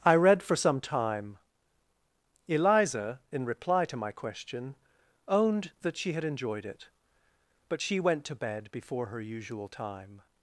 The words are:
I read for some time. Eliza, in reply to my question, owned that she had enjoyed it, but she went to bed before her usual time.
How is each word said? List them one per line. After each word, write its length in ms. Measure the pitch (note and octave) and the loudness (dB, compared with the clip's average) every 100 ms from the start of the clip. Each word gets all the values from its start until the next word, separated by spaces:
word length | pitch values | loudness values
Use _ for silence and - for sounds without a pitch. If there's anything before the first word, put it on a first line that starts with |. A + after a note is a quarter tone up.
I 120 | F3 | 6
read 260 | E3 F3+ G3 | 8 8 6
for 140 | - | 4
some 240 | E3 E3 C3+ | 2 4 2
time. 580 | - C3+ A2 G#2+ G#2 G2+ _ _ _ _ _ _ _ _ _ _ - | -2 -2 0 -2 -6 -16 _ _ _ _ _ _ _ _ _ _ -2
Eliza, 720 | D#3 F#3 G#3+ G3 A#2 G#2 C3 _ | 2 6 6 4 -2 -6 -8 _
in 140 | C#3+ | -4
reply 400 | B2 A2+ - F#3 | -4 -4 0 0
to 100 | E3 | 0
my 160 | B2+ G#2+ | -4 -6
question, 640 | - A2+ G#2 - B2 C3 C#3 _ _ _ _ - | -6 -8 -8 -10 -10 -10 -14 _ _ _ _ 0
owned 440 | G3 A3 G#3 F#3+ _ | 2 4 2 -4 _
that 140 | E3+ | -6
she 180 | E3 F#3 | -4 -4
had 100 | D#3+ | -2
enjoyed 420 | D#3 C3+ A#2+ G#2 | -2 -4 -4 -4
it, 200 | G#2 - - _ _ _ _ _ _ _ _ | -8 -14 -18 _ _ _ _ _ _ _ _
but 140 | D#3 | -4
she 180 | - G3 | -2 2
went 240 | F3+ D#3 | 2 2
to 100 | - | -2
bed 340 | C3 A#2 G#2+ G#2+ | -6 -4 -6 -8
before 360 | B2 - B2+ A2+ | -12 -6 -6 -4
her 120 | A#2 | -6
usual 480 | A2 A2+ G2 A2 G2+ | -8 -8 -8 -10 -10
time. 540 | - G#2+ G2 F#2+ G2+ _ _ | -8 -8 -8 -14 -20 _ _